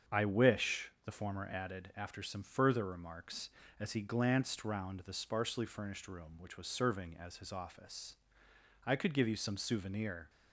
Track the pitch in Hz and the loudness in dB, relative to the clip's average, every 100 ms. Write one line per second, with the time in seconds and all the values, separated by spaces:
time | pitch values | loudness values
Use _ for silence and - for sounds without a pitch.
0 | _ 104 104 98 127 107 - - - _ | _ 2 4 8 8 8 0 -2 -6 _
1 | - - 104 98 98 95 92 95 92 - | -14 -6 -6 -4 -4 -4 -6 -8 -10 -8
2 | 101 - - 104 95 - 135 120 98 90 | -8 -8 -8 -8 -4 6 6 6 0 -4
3 | 85 82 - - - - - - 104 113 | -8 -10 -10 -10 -10 -14 -20 -8 -2 -2
4 | 104 117 123 131 127 - 107 104 95 92 | 0 2 6 4 2 -4 -2 -2 -2 -6
5 | 90 92 - 113 117 - 110 - 101 95 | -6 -8 -2 0 0 0 -2 -4 -6 -6
6 | - 90 80 82 90 - 87 - 127 98 | -10 -12 -12 -14 -14 -12 -8 2 2 2
7 | 87 82 87 - - 95 90 - - - | -6 -10 -12 -12 -8 -8 -8 -12 -14 -12
8 | - - _ _ - - - _ - 139 | -14 -16 _ _ -20 -20 -20 _ -2 2
9 | 196 139 113 104 - 98 - 113 95 101 | 2 4 4 2 -2 -4 0 0 0 -4
10 | 110 87 80 _ _ | -4 -6 -12 _ _